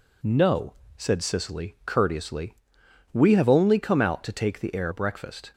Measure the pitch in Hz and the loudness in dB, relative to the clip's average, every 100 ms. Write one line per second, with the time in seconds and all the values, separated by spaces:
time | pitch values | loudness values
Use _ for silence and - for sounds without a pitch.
0 | _ _ 110 123 180 104 - - - - | _ _ -2 2 2 2 -4 -16 -20 -10
1 | - 92 - 95 - 80 85 _ - 131 | -2 -2 -2 -4 -6 -8 -10 _ -4 0
2 | 95 78 - 76 87 _ _ _ _ _ | 0 -2 -8 -10 -10 _ _ _ _ _
3 | _ 113 175 208 123 143 196 214 - 165 | _ 2 4 6 6 6 6 2 2 2
4 | 101 80 - - 107 - 104 95 87 85 | 2 -2 -8 -4 -4 -4 -6 -4 -6 -4
5 | 101 - - - - | -6 -6 -16 -16 -20